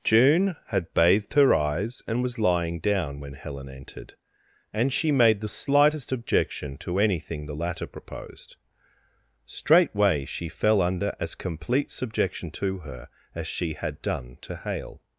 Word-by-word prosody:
June 150 - +5
had 95 -6 -2
bathed 95 +5 +4
her 140 -2 +7
eyes 85 +11 -1
and 120 +2 0
was 125 -1 -3
lying 85 -4 +1
down 80 -7 -1
when 70 -1 -8
Helen 70 -1 -8
entered, 65 -1 -12 0.6
and 120 +5 +1
she 155 0 +2
made 115 -6 +5
the 105 - -4
slightest 145 +4 +3
objection 95 - -1
to 90 +2 -4
anything 85 -7 0
the 75 0 -6
latter 85 +2 -3
proposed. - - -11 0.9
Straightway 100 - +3
she 85 - -5
fell 105 +5 +2
under 90 +3 0
as 80 - -2
complete 95 - -2
subjection 95 -9 -2
to 95 +1 -3
her 65 -4 -10 0.3
as 85 -1 -5
she 85 -3 -1
had - - -6
done 60 -1 -4
to - - -7
Hale. - - -6
95 Hz, 150 wpm, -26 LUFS, 80-120 Hz, 0.9 s, her